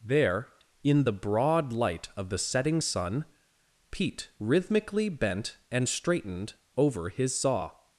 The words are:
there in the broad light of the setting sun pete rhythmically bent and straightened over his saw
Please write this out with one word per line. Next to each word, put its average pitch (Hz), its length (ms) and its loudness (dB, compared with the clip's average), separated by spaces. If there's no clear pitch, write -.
there 113 480 0
in 143 220 6
the 123 100 2
broad 120 600 0
light 113 420 -2
of 98 140 -6
the 95 80 -2
setting 156 440 0
sun 101 460 -2
pete - 400 -6
rhythmically 202 720 0
bent 104 480 -4
and 123 180 0
straightened 107 640 -4
over 117 320 2
his 131 280 -2
saw 98 420 -2